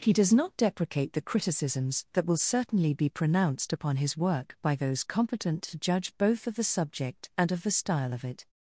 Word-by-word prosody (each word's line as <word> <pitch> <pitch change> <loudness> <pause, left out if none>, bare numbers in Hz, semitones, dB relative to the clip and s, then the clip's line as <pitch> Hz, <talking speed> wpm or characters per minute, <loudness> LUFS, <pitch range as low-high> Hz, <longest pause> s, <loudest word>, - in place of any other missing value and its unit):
He 220 - +4
does 205 0 +5
not 310 +11 +3
deprecate 170 - -1
the 155 - -2
criticisms 145 - 0
that 180 -2 +1
will 170 -1 +1
certainly 200 - +3
be 145 +1 +1
pronounced 160 -1 0
upon 150 -4 -2
his 145 +3 -1
work 165 -6 -2
by 150 -3 +1
those 135 -1 -1
competent 215 -7 -2
to 165 - -8
judge 180 +3 -2
both 220 +3 +1
of 235 - -4
the 230 - -2
subject 145 - -2
and 180 -1 +2
of 180 -1 -2
the 210 - -2
style 155 -10 +2
of 125 +1 -7
it. 125 0 -10
170 Hz, 200 wpm, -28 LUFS, 145-200 Hz, -, does